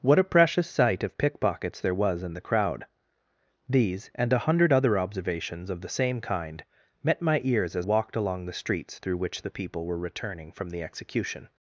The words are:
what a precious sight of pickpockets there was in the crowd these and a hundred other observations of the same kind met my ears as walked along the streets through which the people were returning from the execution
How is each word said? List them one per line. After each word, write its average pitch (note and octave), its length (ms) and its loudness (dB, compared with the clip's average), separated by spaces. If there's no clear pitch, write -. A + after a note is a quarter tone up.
what C#3 160 6
a F#3 60 4
precious E3+ 440 4
sight A#2 360 2
of - 160 -6
pickpockets F#2+ 600 -2
there F#2 140 0
was F#2 300 0
in F2 100 -6
the F2 80 -8
crowd G2+ 440 0
these G#2 460 0
and A#2+ 180 0
a B2 160 2
hundred E3+ 240 4
other C3 240 4
observations F#2 720 -4
of F2+ 120 -4
the - 80 -10
same B2+ 320 -2
kind E2 420 -6
met D#3 180 0
my D#3 220 2
ears A2+ 320 0
as F2+ 100 0
walked G#2+ 360 0
along F#2 300 -2
the F2 120 -8
streets - 380 -4
through F2+ 220 -4
which F2+ 240 -4
the G2 80 -6
people E2+ 340 -6
were F2 140 -4
returning F2 520 -8
from F2+ 200 -8
the F2 100 -6
execution - 680 -6